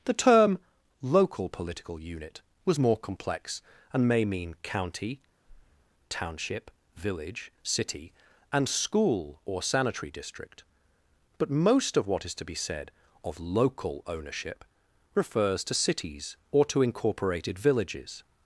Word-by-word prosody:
The 250 - +2
term 220 -5 +8 0.4
local 145 - +4
political 85 -2 -9
unit 80 -1 -12 0.2
was 185 -6 +3
more 115 -5 +5
complex 95 -4 -6 0.3
and 125 -1 +3
may 115 -2 +5
mean 90 -5 -4
county, 105 +7 -5 0.9
township, 80 -2 -5 0.3
village, 90 -3 -7
city, - - -2 0.4
and 140 -3 +2
school 80 - +1
or 95 -2 -5
sanitary 115 - 0
district; - - -12 0.7
but 160 - 0
most 210 - +4
of - - +3
what - - -1
is - - -6
to - - -9
be - - -10
said - - -5 0.3
of 90 - -8
local 100 - 0
ownership 75 -3 -7 0.5
refers 100 -3 +1
to - - -4
cities 75 0 -1
or 145 0 +7
to 135 - +2
incorporated 100 -6 -1
villages. 115 -3 0
105 Hz, 125 wpm, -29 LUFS, 85-140 Hz, 0.9 s, term